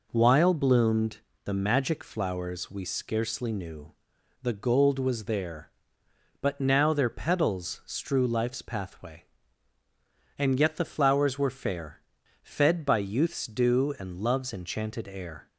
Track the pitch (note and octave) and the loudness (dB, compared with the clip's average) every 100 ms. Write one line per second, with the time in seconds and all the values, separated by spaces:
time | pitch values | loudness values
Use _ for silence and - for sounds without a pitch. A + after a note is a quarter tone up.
0 | _ A2+ A#2 C#3 F3+ D#3+ C3+ B2 A2+ A2 | _ 4 6 6 4 4 4 6 6 2
1 | A2 - _ _ - G2 G2+ B2 C3+ D#3 | 0 -4 _ _ -4 -2 2 0 0 -4
2 | - - F#2 F#2 F2+ F2+ - G2 F2+ - | -6 -4 -2 -2 -4 -6 -8 -8 -6 -8
3 | - A2 A2+ - A#2+ G#2+ E2+ D#2 D2+ _ | -2 -2 -2 -4 -4 -4 -4 -8 -12 _
4 | _ _ _ _ B2 G#2 B2 B2+ C#3+ C3+ | _ _ _ _ -4 -2 0 4 4 2
5 | C3 A#2 G#2 G#2+ F2 D#2 - _ _ _ | -2 -2 -2 -2 -2 -8 -14 _ _ _
6 | _ _ _ _ C#3 - C3+ C3+ D3+ D3 | _ _ _ _ -4 0 2 4 2 2
7 | B2 - - F3 C3+ F#2+ F2 - - - | 0 -2 -2 0 0 0 -6 -12 -10 -12
8 | - C3+ B2+ A#2 A#2+ - - A2+ F#2 - | -2 0 2 0 -2 -6 -6 -6 -6 -10
9 | E2+ D#2+ _ _ _ _ _ _ _ _ | -16 -16 _ _ _ _ _ _ _ _
10 | _ _ _ - C#3 C3 D#3 - E3 - | _ _ _ -2 0 2 2 0 -6 2
11 | C#3 C#3 C#3+ C3 C#3 - A2+ F2 D#2 - | 2 4 2 0 -4 -2 -4 -4 -8 -14
12 | _ _ _ _ - - D3 F3 C#3 A2+ | _ _ _ _ -20 0 2 2 0 0
13 | G2 A2 D#3+ - - G#2+ B2+ B2 C#3+ - | 0 0 0 -2 -8 0 2 2 0 -4
14 | F#2+ F2+ A2 C3+ B2+ F#2 F2 A2 G#2+ A#2 | -8 -4 -2 -2 -4 -8 -6 -4 -4 -6
15 | G2+ F#2+ F2 D#2 - | -8 -8 -10 -10 -16